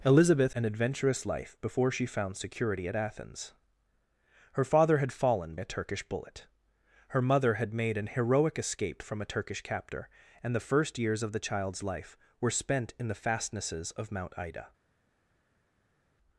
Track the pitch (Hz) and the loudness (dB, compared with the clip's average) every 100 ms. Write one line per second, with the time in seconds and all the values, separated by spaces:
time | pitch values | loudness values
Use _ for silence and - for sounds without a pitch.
0 | 131 139 170 147 131 120 113 107 120 139 | 10 8 10 6 4 2 -2 2 0 2
1 | 135 127 104 76 - _ 113 - 127 - | 0 0 -2 -4 -6 _ -4 2 2 2
2 | 123 - 95 95 - - 117 95 87 107 | -2 -2 -4 -6 -10 -4 -2 -2 -2 -2
3 | 107 - 55 - - _ _ _ _ _ | -4 -6 -14 -14 -16 _ _ _ _ _
4 | _ _ _ _ - - 131 156 160 151 | _ _ _ _ -8 -2 4 4 6 4
5 | 135 - 131 110 82 80 98 - 87 101 | 0 0 2 2 -2 -8 -6 -6 -6 -8
6 | - 95 - - - _ _ _ _ _ | -6 -8 -8 -18 -20 _ _ _ _ _
7 | _ 131 127 139 127 104 110 113 117 104 | _ 0 2 4 4 2 -2 -2 0 0
8 | 104 - 117 131 156 - - - 95 - | -2 -2 4 4 4 0 -6 -4 -4 -4
9 | - 107 101 107 - 101 - 101 - - | -10 -8 -4 -4 -4 -8 -6 -6 -6 -12
10 | - - - - 117 120 - 139 160 - | -12 -20 -20 -10 -4 -4 2 2 2 -2
11 | 110 110 110 107 - 104 98 92 98 85 | -2 0 -2 -4 -4 -4 -4 -4 -6 -6
12 | - - _ _ 120 - - 139 113 - | -10 -20 _ _ -2 0 -2 -2 -2 -6
13 | 117 110 120 113 - 107 - 82 85 - | -6 -4 -2 -2 -4 -6 -6 -6 -8 -8
14 | 107 98 87 - 87 57 - _ _ _ | -6 -6 -8 -8 -10 -10 -14 _ _ _
15 | _ _ _ _ _ _ _ _ _ _ | _ _ _ _ _ _ _ _ _ _
16 | _ _ _ | _ _ _